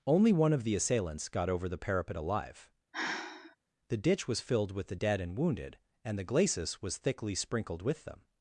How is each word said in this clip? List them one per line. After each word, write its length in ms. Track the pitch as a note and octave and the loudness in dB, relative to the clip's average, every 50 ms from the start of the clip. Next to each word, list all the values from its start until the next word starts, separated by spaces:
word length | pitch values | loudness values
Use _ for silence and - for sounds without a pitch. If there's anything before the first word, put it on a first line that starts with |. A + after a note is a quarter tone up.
| _ | _
Only 260 | C3+ D3+ F#3 G#3+ A#3 G3+ | 4 6 6 8 6 8
one 180 | D#3+ D#3 D#3 | 6 6 4
of 120 | D#3 C3+ A2 | 4 2 2
the 120 | A2+ G#2 | 0 0
assailants 540 | F2+ - - B2+ A#2 F#2 D#2+ D#2 D2 - - | 2 2 2 2 2 2 -2 -4 -6 -8 -4
got 180 | - G2 F2 | -2 0 0
over 220 | F#2 F#2 F2 F#2 F2+ | 2 0 0 0 -2
the 80 | F2 | -4
parapet 380 | D#2+ - - G2 F2+ E2 - F2 | -4 -2 0 0 0 0 -2 -6
alive; 560 | E2+ D2+ E2+ G2+ G#2 C#2 B1+ - - - _ _ _ _ _ - - G4+ - - - - - - - - - _ _ _ _ _ _ _ _ | -6 -2 -2 -2 -2 -4 -6 -14 -20 -20 _ _ _ _ _ -8 -6 -4 -4 -4 -6 -8 -12 -14 -18 -20 -20 _ _ _ _ _ _ _ _
the 80 | A#2 | -4
ditch 320 | G#2+ - D#3+ G3 - - - | 0 2 2 2 2 0 -4
was 140 | A2+ - | -4 -4
filled 280 | - - C3+ G#2+ G#2 F#2+ | -2 0 0 0 0 0
with 180 | F#2+ G2 F#2+ - | -4 -6 -6 -6
the 80 | G2 | -4
dead 260 | F2 G#2 G#2 G#2 F#2+ | -2 0 0 0 0
and 180 | F2+ F2 F2+ A#2 | -2 -4 -2 0
wounded, 400 | D#3+ F3+ C3 E2+ C#2 C#2 - _ _ _ _ _ _ | 0 0 0 -2 -6 -10 -14 _ _ _ _ _ _
and 140 | A2+ G#2+ G2 | -6 -4 -4
the 60 | F#2+ | -4
glacis 580 | F2 A2+ D3+ G3+ - - F2+ D#2+ - - - | 0 2 4 4 4 2 -2 -4 -6 -6 -8
was 160 | - F#2+ - - | -8 -8 -8 -2
thickly 380 | _ C#3 B2+ - A#2 G#2 F#2+ | _ -4 -2 -2 -4 -4 -4
sprinkled 480 | - - _ B2+ A2+ G#2 - F2 E2 F2+ | -4 -4 _ -4 -4 -2 -4 -6 -4 -2
with 200 | A#2+ D#3 - - | -4 -4 -4 -8
them. 200 | - - - _ _ _ _ | -16 -16 -16 _ _ _ _